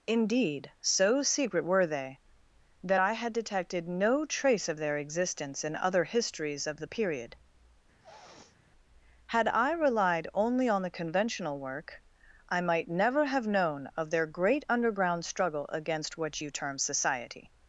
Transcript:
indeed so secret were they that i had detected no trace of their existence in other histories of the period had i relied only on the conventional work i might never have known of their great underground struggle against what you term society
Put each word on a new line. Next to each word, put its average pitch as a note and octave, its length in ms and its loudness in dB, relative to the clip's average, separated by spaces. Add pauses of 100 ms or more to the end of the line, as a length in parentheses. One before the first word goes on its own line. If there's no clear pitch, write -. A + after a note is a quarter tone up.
indeed A3 640 2 (100)
so A3+ 400 4
secret A3+ 420 0
were F#3 220 4
they C3+ 340 -6 (640)
that F#3 160 2
i F#3+ 140 4
had A3+ 220 -4
detected F#3+ 560 -4
no G#3+ 360 2
trace B3+ 440 0
of D#3 80 -4
their D3+ 220 -2
existence D3+ 680 -4
in D#3 100 -4
other F#3 300 2
histories D#3 640 -4
of D3+ 100 -6
the D#3 80 -8
period D3 500 -4 (1900)
had A3+ 200 2
i C4+ 260 2
relied G#3+ 600 4
only B3 340 2
on G3+ 140 4
the F3+ 80 -4
conventional E3+ 720 -2
work C3+ 420 -10 (480)
i F3+ 120 2
might E3+ 260 2
never A#3+ 380 2
have C4 200 0
known E3 500 0
of D#3+ 140 -2
their D#3+ 160 2
great F#3+ 420 0
underground G3 560 0
struggle D3+ 460 -2
against D#3 480 -4
what D#3 240 -4
you D3+ 100 -8
term C#3 280 -6
society C3+ 720 -4 (180)